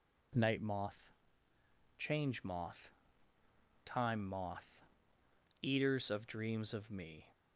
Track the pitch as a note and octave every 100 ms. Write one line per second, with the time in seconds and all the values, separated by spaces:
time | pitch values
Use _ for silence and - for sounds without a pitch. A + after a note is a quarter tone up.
0 | _ _ _ B2 A2 A2 G#2+ G2+ G2+ -
1 | - - _ _ _ _ _ _ - -
2 | - D3+ C#3+ A#2 F#2+ F2 E2+ - - _
3 | _ _ - _ _ _ _ _ - C3
4 | A#2+ A2 G2 F#2+ F2+ F2+ - - - _
5 | _ _ _ _ _ - - C3+ C3+ C3
6 | - G#2 A2 A2 A2 A2+ G#2+ A2 G#2 G2
7 | D#2+ D#2 - _ _